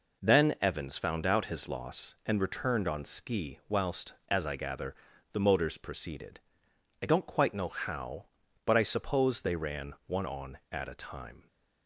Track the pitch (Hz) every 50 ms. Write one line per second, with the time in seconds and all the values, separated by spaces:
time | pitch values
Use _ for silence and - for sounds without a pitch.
0 | _ _ _ _ 98 98 117 143 151 151 - - - 98 80 78 69 67 - -
1 | - 87 80 82 80 92 98 110 98 - 85 73 - - 69 64 62 64 - -
2 | - - - _ _ - 107 101 95 - - - - 127 123 110 95 85 76 73
3 | 71 - - - - - 120 104 82 71 - - _ _ 104 101 95 90 85 -
4 | - - - _ _ _ 98 98 82 73 71 69 73 69 67 67 69 67 - -
5 | - - - - _ _ - 107 98 101 98 82 82 78 - - - - 71 -
6 | - 87 76 69 - 50 - - _ _ _ _ _ _ _ _ _ _ _ _
7 | - - 151 185 - - - - 143 120 - 101 92 82 - - - - 82 69
8 | 64 60 65 - - _ _ _ _ _ _ _ _ - 110 113 107 - - 113
9 | - - - 135 131 131 120 - - 95 87 82 78 76 73 73 69 71 71 -
10 | _ - - 95 95 71 69 69 69 67 67 - _ _ - 73 65 62 65 -
11 | - - - 69 62 58 - - - _ _ _ _ _ _ _ _